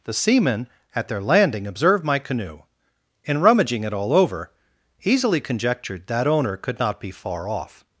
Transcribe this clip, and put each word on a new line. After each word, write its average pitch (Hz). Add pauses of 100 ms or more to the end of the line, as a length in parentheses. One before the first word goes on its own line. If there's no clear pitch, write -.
The 113
seamen 139 (280)
at 113
their 104
landing 113
observed 160
my 143
canoe, 98 (640)
and 147
rummaging 160
it 107
all 104
over, 113 (520)
easily 226
conjectured 113
that 120
owner 135
could 120
not 110
be 98
far 90
off. 101 (160)